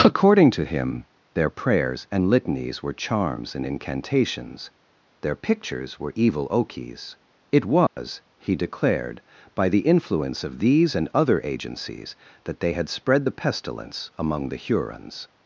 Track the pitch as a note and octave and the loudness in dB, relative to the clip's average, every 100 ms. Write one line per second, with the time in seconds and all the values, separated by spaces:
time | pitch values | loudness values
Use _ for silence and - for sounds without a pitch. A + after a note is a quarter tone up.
0 | - - G3 G#3 C3 - D2 D2+ B1+ B1 | 4 6 6 8 8 6 -2 -2 -2 -4
1 | - _ _ F2 D#2 - C3+ F#2+ C2 B1+ | -10 _ _ 0 0 0 0 2 0 -4
2 | - G2 F#2 B2+ - C2+ B1+ A#1 C#2+ C#2 | -4 0 4 2 2 -4 -4 -6 -8 -8
3 | - A2 F2 A#1 A#1 C#2 C2+ C#2 - C2+ | -4 0 0 -4 -8 -6 -6 -6 -6 -8
4 | - C#3 B2 - - C2 - _ _ _ | 0 0 0 -2 -12 -16 -18 _ _ _
5 | _ _ D2+ D2 - G#3+ - B1+ C2 - | _ _ -6 -4 -2 -2 -2 -8 -8 -8
6 | D2 - A2+ D2 C#2+ A#2 A2+ - A#1+ A#1 | -8 2 2 2 -2 -2 -2 -8 -14 -14
7 | - - _ _ _ C#3+ G2 D#3+ D#3+ - | -18 -20 _ _ _ 0 4 2 2 0
8 | A#1+ - _ _ - E2+ F2 - C#3 D#2 | -12 -14 _ _ -2 -2 -2 -2 0 0
9 | B1 B1 _ - - - F#2+ G2 D3 F3 | -4 -12 _ -20 -10 0 2 4 4 4
10 | - E2+ C#2 C2 D2 C2 G#2+ D3 E3 F2 | 2 -2 -2 -4 -8 0 4 4 4 0
11 | D#2 C3+ C#3+ F2+ D2 C2 - A#1+ - A1+ | 0 2 4 2 2 -6 -6 -10 -12 -12
12 | G#1+ - - _ - - F2 E2 D#2+ - | -14 -18 -20 _ -10 -2 -2 0 -4 -4
13 | - C#3 C3+ - D3+ - - A1+ A#1 - | 2 2 2 -2 -4 -4 -8 -10 -12 -14
14 | - - D#2+ D2+ C2+ C2 - G#2 A1+ A1+ | -14 -4 -2 -2 -4 -8 -2 -2 -2 -8
15 | G1+ - - _ | -16 -16 -18 _